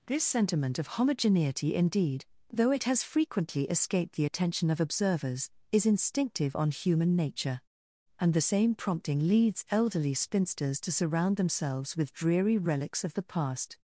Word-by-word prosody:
This 290 +5 0
sentiment 170 - +1
of 155 - -4
homogeneity 195 - +1
indeed, 175 -6 0 0.3
though 235 +2 +3
it 275 -4 0
has 250 -1 +2
frequently 190 - -1
escaped 175 +2 0
the 150 - +1
attention 170 +2 0
of 160 +1 0
observers, 150 -6 -1 0.2
is 215 0 +4
instinctive 210 - +1
on 155 -1 +1
human 175 +3 +1
nature; 135 -5 -3 0.6
and 170 -2 +2
the 160 -3 +3
same 220 +5 +3
prompting 160 -7 -2
leads 220 0 +3
elderly 200 -10 +1
spinsters 145 - -1
to 180 - -5
surround 170 +4 +1
themselves 145 -7 -2
with 155 -4 -3
dreary 185 +7 +2
relics 155 -4 -2
of 170 - -5
the 200 - -4
past. 145 -8 -4
175 Hz, 150 wpm, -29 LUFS, 150-205 Hz, 0.6 s, is